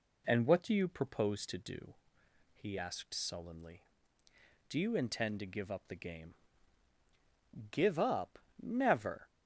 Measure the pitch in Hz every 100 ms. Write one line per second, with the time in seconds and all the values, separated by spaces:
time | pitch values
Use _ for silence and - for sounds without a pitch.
0 | _ _ - 120 117 175 - 208 185 -
1 | - - 104 104 - 92 - 90 - -
2 | _ _ _ _ _ _ 107 98 90 -
3 | - - - 90 85 82 82 82 _ _
4 | _ _ _ _ - _ _ 139 208 214
5 | 120 - 110 104 101 104 95 95 _ 92
6 | 87 82 82 - _ _ _ _ _ _
7 | _ _ _ _ _ - 107 - 196 156
8 | 233 113 90 - _ - - 240 262 139
9 | 101 - - _